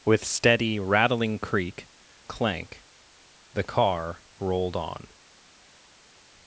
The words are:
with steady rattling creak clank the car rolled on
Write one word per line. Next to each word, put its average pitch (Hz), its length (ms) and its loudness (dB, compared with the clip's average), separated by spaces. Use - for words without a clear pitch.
with 110 220 4
steady 117 540 2
rattling 110 580 2
creak - 500 -4
clank - 640 -6
the 101 80 0
car 87 600 0
rolled 92 340 -2
on - 320 -6